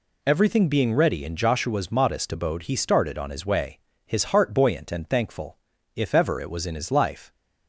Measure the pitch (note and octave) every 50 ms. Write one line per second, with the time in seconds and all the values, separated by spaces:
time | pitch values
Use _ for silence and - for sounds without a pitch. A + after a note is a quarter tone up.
0 | _ _ _ _ _ C3+ D3 D#3 G#3+ G3+ - A3+ G3 D3 C#3+ C#3+ C3 A#2 A2 B2+
1 | E3 D#3 F#2+ D2+ C#2 D#2+ E2 E2 A#2 A2+ B2 B2 - B2+ G#2+ G2+ F#2 - A2 B2+
2 | C3+ G#2 D#2 C#2 - - G2 E2+ F2 D#2+ D#2+ E2+ E2+ - C3+ A#2+ - - G#3 D3+
3 | F#2 D2+ C2+ D2 C#2+ C#2+ C#2+ C#2 F#2 G2 G2+ E2+ C#2+ C2+ - _ _ _ _ _
4 | _ _ - G#2+ - - - G#3 G3 - G#2 C3+ C3+ B2 F2 C2+ D2 - E2+ E2+
5 | E2 - C3 B2 A2+ - - - D#2 - - _ _ _ _ _ _ _ _ -
6 | A2 - - D#3+ E3+ G#2+ D2+ C2+ C#2+ - E2 E2+ E2+ F2+ D#2+ D#2 D#2+ - C3 D3
7 | A#2+ D#2 D2 - - - _ _ _ _ _ _ _